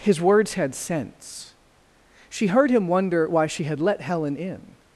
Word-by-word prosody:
His 205 -5 +2
words 200 +4 +3
had 145 -8 -2
sense. - - -8 0.7
She 220 - -2
heard 265 +7 +4
him 230 -7 +3
wonder 175 -3 +1
why 160 -2 +2
she 155 +2 -5
had 150 -1 -5
let 205 +6 0
Helen 155 -5 -4
in. 170 +3 -11
175 Hz, 170 wpm, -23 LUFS, 160-205 Hz, 0.7 s, heard